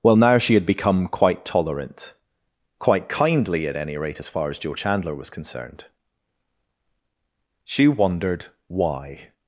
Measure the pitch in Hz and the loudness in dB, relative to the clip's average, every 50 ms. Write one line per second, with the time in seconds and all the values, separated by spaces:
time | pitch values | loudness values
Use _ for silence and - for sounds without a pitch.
0 | - 117 110 110 117 120 123 120 - - 117 104 87 90 98 - - 104 95 92 | 6 6 6 6 6 6 6 4 4 4 4 4 4 2 -2 0 0 0 2 2
1 | 90 87 - - - 92 90 - - - - 90 82 80 73 71 69 - - - | 0 -2 0 2 2 2 2 0 -8 -2 -2 -2 -2 -2 -6 -6 -8 -10 -14 -16
2 | - - _ _ _ _ _ _ _ _ _ _ _ _ _ _ - 127 101 92 | -18 -18 _ _ _ _ _ _ _ _ _ _ _ _ _ _ 2 2 2 2
3 | - - - - 147 160 165 147 110 92 85 82 78 73 65 71 76 76 73 73 | 0 -6 -2 -2 0 2 2 0 0 0 -2 -2 -2 -4 -4 -6 -6 -6 -6 -6
4 | 78 76 73 - 76 - - 85 78 76 73 - - 78 71 - - 104 101 101 | -6 -6 -8 -8 -10 -8 -6 -6 -6 -6 -6 -6 -8 -8 -8 -4 -2 -2 -2 -2
5 | 87 82 76 69 - - - 82 76 - - 64 60 58 - - - _ _ _ | -2 -6 -8 -8 -10 -10 -10 -10 -10 -10 -10 -10 -12 -14 -16 -20 -20 _ _ _
6 | _ _ _ _ _ _ _ _ _ _ _ _ _ _ _ _ _ _ _ _ | _ _ _ _ _ _ _ _ _ _ _ _ _ _ _ _ _ _ _ _
7 | _ _ _ _ _ _ _ _ _ _ _ _ _ - - - 139 147 143 110 | _ _ _ _ _ _ _ _ _ _ _ _ _ -4 2 4 4 4 4 4
8 | 101 92 90 85 98 92 90 80 - - _ _ _ _ 90 92 90 80 71 65 | 2 2 2 0 -2 -2 -4 -4 -8 -18 _ _ _ _ -2 -2 0 0 -2 -6
9 | 69 71 69 - - _ _ _ _ | -10 -14 -16 -18 -20 _ _ _ _